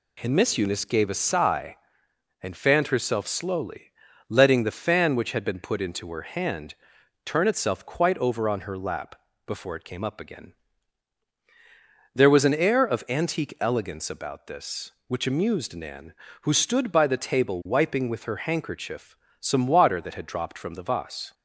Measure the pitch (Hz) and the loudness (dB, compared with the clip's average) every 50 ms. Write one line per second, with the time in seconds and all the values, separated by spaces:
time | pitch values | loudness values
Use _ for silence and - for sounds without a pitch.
0 | _ _ _ - - 117 131 170 233 - - - 104 98 101 - - _ - 110 | _ _ _ -6 -4 0 2 2 2 2 2 0 0 0 0 -2 -2 _ 2 2
1 | 104 95 98 - - - - 175 165 107 82 71 67 78 - _ _ _ _ _ | 2 2 0 -4 -2 0 0 2 2 2 0 0 -4 -10 -16 _ _ _ _ _
2 | _ _ _ _ _ _ _ _ - 95 87 - - 139 143 151 143 - 135 120 | _ _ _ _ _ _ _ _ -12 -12 -12 0 4 4 4 4 4 0 -2 -2
3 | - - 120 104 98 - - - 170 185 185 170 123 90 - - - _ _ _ | 0 -2 -2 -2 -2 -4 -8 -6 -4 -4 -4 -4 -4 -6 -10 -16 -20 _ _ _
4 | _ - _ _ _ _ 107 123 139 135 131 123 113 107 - - - - 170 180 | _ -20 _ _ _ _ 6 6 8 8 8 4 2 -2 -4 -2 0 2 4 4
5 | 175 156 135 120 110 - - 117 101 101 95 90 - - 113 95 98 87 85 - | 4 4 2 0 -2 -2 -4 -2 -2 -2 -4 -4 -4 -4 -2 -2 -2 -4 -6 -8
6 | - 85 82 80 80 - - 175 185 165 98 80 73 - - _ _ _ _ _ | -10 -8 -10 -10 -10 -8 -6 -4 -4 -2 -4 -4 -8 -12 -16 _ _ _ _ _
7 | _ _ _ _ _ - - 151 180 220 202 - - 107 95 - - - - - | _ _ _ _ _ -2 0 2 2 2 0 0 0 -2 -2 -2 -6 -18 0 2
8 | 175 180 185 185 131 123 113 113 110 107 104 95 92 104 95 95 95 95 85 73 | 2 2 2 2 0 0 0 0 0 0 0 -2 -4 -6 -8 -4 -4 -4 -4 -4
9 | 69 _ - _ _ _ _ _ _ - 104 - - 92 82 80 _ - 85 87 | -6 _ -18 _ _ _ _ _ _ -8 -8 -8 -6 -8 -10 -10 _ -12 -10 -6
10 | 107 104 _ - 80 - - - - 98 _ _ _ _ _ _ _ _ _ _ | -6 -8 _ -10 -16 -16 -16 -18 -18 -20 _ _ _ _ _ _ _ _ _ _
11 | _ _ _ _ _ _ _ _ _ _ _ _ _ _ - _ _ _ _ _ | _ _ _ _ _ _ _ _ _ _ _ _ _ _ -20 _ _ _ _ _
12 | _ _ _ 120 139 143 143 143 135 143 143 156 170 202 233 254 269 208 131 113 | _ _ _ 6 8 8 8 8 6 4 4 4 2 2 4 2 2 2 0 -4
13 | - - 123 147 170 165 - - 147 - - _ 98 117 123 117 101 92 78 78 | -2 -4 -2 -2 -2 -2 -2 -4 -4 -4 -4 _ -2 0 0 -2 -4 -4 -8 -8
14 | - - 80 76 80 76 69 - _ - 73 71 - - - - - - _ _ | -8 -10 -8 -8 -8 -10 -10 -12 _ -14 -14 -12 -12 -12 -12 -12 -12 -14 _ _
15 | _ _ 123 120 - 135 131 151 190 233 226 165 113 - - 85 80 76 69 69 | _ _ -4 -2 -2 0 0 0 2 0 0 -2 -4 -6 -10 -10 -10 -10 -12 -14
16 | 76 80 - _ - - - - - 151 151 - - - 233 262 262 214 165 160 | -16 -18 -20 _ -20 -20 -20 -4 -2 0 2 2 2 2 0 0 0 2 4 4
17 | 151 139 131 127 - - 143 131 123 107 95 87 - 92 113 139 160 156 - 135 | 4 4 2 -2 -2 0 0 0 2 0 -2 -6 -4 0 0 0 2 0 0 -4
18 | 131 117 117 107 - - 107 92 - - 165 165 - - 87 - - - 78 76 | -2 -2 -4 -6 -6 -8 -8 -6 -4 -4 -4 -4 -4 -6 -10 -10 -8 -10 -10 -12
19 | - _ _ _ _ _ _ _ - - - 135 127 127 151 180 170 131 95 87 | -12 _ _ _ _ _ _ _ -4 0 2 2 2 4 6 6 6 6 4 0
20 | 80 85 - - 82 - - 85 82 80 - - - 87 82 90 90 - 127 98 | -4 -8 -10 -10 -10 -6 -4 -6 -6 -6 -8 -10 -10 -10 -10 -8 -4 -4 -4 -4
21 | - - - - - - _ _ | -4 -8 -12 -12 -12 -14 _ _